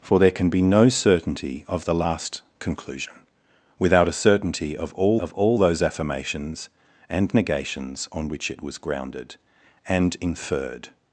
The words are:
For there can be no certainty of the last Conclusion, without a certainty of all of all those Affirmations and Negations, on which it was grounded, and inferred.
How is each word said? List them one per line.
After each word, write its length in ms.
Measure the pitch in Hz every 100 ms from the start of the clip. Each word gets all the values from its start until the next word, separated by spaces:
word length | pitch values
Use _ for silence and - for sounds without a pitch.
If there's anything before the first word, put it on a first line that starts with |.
For 160 | - 95
there 120 | 95
can 180 | - 90
be 120 | 92
no 280 | 92 101 123
certainty 720 | 127 104 87 82 69 71 67 -
of 180 | 87
the 100 | -
last 460 | 85 82 82 - - _ _
Conclusion, 560 | - 78 - 65 - - _ _ _ _ _ _
without 280 | 120 90 85
a 60 |
certainty 640 | - 107 101 95 - 76 76
of 160 | 80
all 260 | - 98 110
of 160 | 85
all 240 | - 104 117
those 260 | 90 82
Affirmations 880 | 80 - 78 67 69 76 73 78 - _ _ _ _
and 240 | 85 98
Negations, 760 | 117 90 73 69 69 65 65 -
on 160 | 80 78
which 240 | 76 -
it 100 | -
was 160 | 71 69
grounded, 600 | 78 71 67 65 60 - _ _ _ _ -
and 300 | 92 90 -
inferred. 680 | 87 78 - 71 65 64 - _ _